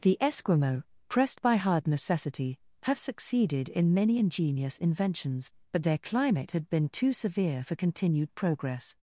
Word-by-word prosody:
The 190 Hz, 0 st, +4 dB
Esquimaux, 160 Hz, -, +2 dB, 0.3 s
pressed 260 Hz, +1 st, +2 dB
by 240 Hz, -2 st, +5 dB
hard 185 Hz, -7 st, +1 dB
necessity, 145 Hz, -3 st, -1 dB, 0.3 s
have 275 Hz, +1 st, +1 dB
succeeded 220 Hz, -, +1 dB
in 170 Hz, 0 st, +2 dB
many 215 Hz, +5 st, +3 dB
ingenious 150 Hz, -, 0 dB
inventions, 160 Hz, -7 st, -1 dB, 0.2 s
but 175 Hz, -2 st, 0 dB
their 155 Hz, -2 st, +2 dB
climate 225 Hz, -, 0 dB
had 165 Hz, -2 st, -4 dB
been 155 Hz, -3 st, +1 dB
too 260 Hz, -, +1 dB
severe 180 Hz, -, -1 dB
for 170 Hz, -, -4 dB
continued 170 Hz, -4 st, 0 dB
progress. 135 Hz, -9 st, -3 dB
170 Hz, 145 wpm, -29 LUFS, 145-205 Hz, 0.3 s, by